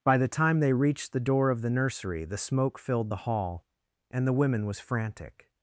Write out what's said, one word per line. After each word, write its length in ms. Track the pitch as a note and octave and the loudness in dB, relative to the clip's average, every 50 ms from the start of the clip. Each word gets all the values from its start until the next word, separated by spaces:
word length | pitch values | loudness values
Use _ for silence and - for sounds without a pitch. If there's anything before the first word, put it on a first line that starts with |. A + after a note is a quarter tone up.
| _ | _
By 140 | C3+ C3 | 4 4
the 100 | B2+ C3 | 4 4
time 340 | C3 - D#3 D#3+ D#3+ D#3+ D#3+ | 0 2 2 2 2 4 4
they 120 | D3 C3+ C3 | 4 2 4
reached 380 | B2 C#3 D3 C#3+ - - - | 4 2 2 0 -2 -8 -6
the 80 | - C3 | -4 -2
door 320 | A#2+ C3+ C3+ C3+ C3+ C3+ | 0 2 2 2 2 2
of 100 | B2+ A#2 | 0 0
the 80 | A2+ A#2 | 0 0
nursery 560 | A#2+ B2+ C3 C3 - - - F#2+ F2 D#2+ D#2+ | 0 0 0 -2 -4 -4 -6 -4 -4 -4 -4
the 120 | D#2 G2+ | -6 -6
smoke 420 | G2+ - - C3+ C3 C3 C3+ - - | -8 -4 -2 0 0 0 0 -2 -6
filled 320 | - - B2+ A#2 A2+ G#2+ | -4 -2 -2 -2 0 -2
the 180 | G#2+ F#2+ - | -4 -6 -4
hall, 380 | A#2+ A2+ G#2+ F#2+ F2 E2+ E2 _ _ _ _ _ _ _ _ _ _ | -2 -2 -2 -2 -4 -6 -10 _ _ _ _ _ _ _ _ _ _
and 160 | - B2+ C3 | -4 -2 0
the 120 | C3 B2+ | 0 2
women 280 | C3 C#3+ C3+ B2 G#2+ G#2 | 2 2 2 2 0 -2
was 140 | G#2 G2 - | -4 -6 -6
frantic. 720 | - - B2+ A#2 A2 A2 - - D#2+ A1+ _ - _ _ _ _ | -6 -4 -2 -2 -2 -4 -8 -10 -16 -16 _ -20 _ _ _ _